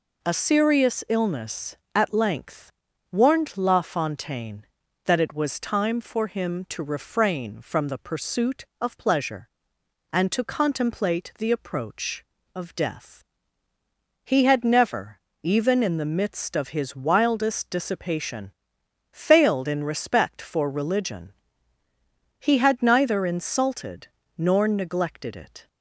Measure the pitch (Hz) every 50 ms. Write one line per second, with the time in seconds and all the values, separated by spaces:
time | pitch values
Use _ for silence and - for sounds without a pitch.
0 | _ _ _ _ _ 170 170 - - - 302 302 302 302 294 277 262 247 - -
1 | - - 226 226 226 208 160 123 110 113 - - - - - _ _ _ _ 208
2 | 214 - - 214 226 208 170 - - - - - - - _ _ _ _ _ _
3 | _ _ - 185 233 285 320 320 311 - - 196 190 190 185 180 160 - - 175
4 | 160 156 151 - - - 139 120 117 110 104 104 - _ _ _ _ _ _ _
5 | _ - 175 165 165 151 147 147 151 143 - - - - - 202 202 220 233 240
6 | - - - 226 214 185 - 202 185 175 175 180 185 _ - - 151 143 147 139
7 | - - - 226 220 202 175 139 120 107 110 113 - - - 160 147 139 135 -
8 | _ - 165 151 - - - 247 233 247 262 - - _ _ _ - 247 - _
9 | - 214 175 147 - - 107 95 - _ _ _ _ _ _ _ _ _ _ _
10 | _ _ - 175 185 185 - - 233 - - - 294 294 277 - 247 240 - -
11 | 214 180 170 170 - - _ _ 214 226 233 - _ - - 143 117 107 - -
12 | - - - - _ _ _ _ _ _ _ 185 180 170 _ - 156 117 - -
13 | - - - - _ _ _ _ _ _ _ _ _ _ _ _ _ _ _ _
14 | _ _ _ _ _ - 262 277 254 262 269 247 233 233 233 247 240 - - 104
15 | 98 104 110 _ _ _ _ _ - 160 196 226 220 254 254 254 240 185 170 160
16 | 151 151 156 175 202 208 - - - - - 156 143 - - 156 139 127 - 135
17 | 131 151 175 208 233 233 233 208 214 220 - - - _ - 180 - - 190 -
18 | - 180 165 156 - - - 110 98 95 _ _ _ _ _ _ _ _ _ _
19 | _ _ _ - - - 311 330 311 233 151 131 131 147 147 147 147 147 151 -
20 | - - - 233 - - _ - - - - 165 147 143 135 147 143 160 185 208
21 | 185 - 113 90 85 92 _ _ _ _ _ _ _ _ _ _ _ _ _ _
22 | _ _ _ _ _ _ _ _ - - 285 247 247 277 269 - 240 233 233 262
23 | 285 240 214 202 190 180 175 175 - - - - 262 269 254 - - 104 87 -
24 | - _ _ _ _ _ _ - 160 180 185 196 208 214 208 202 190 165 - 180
25 | 180 160 _ - - 117 101 92 73 - _ - - _ _ _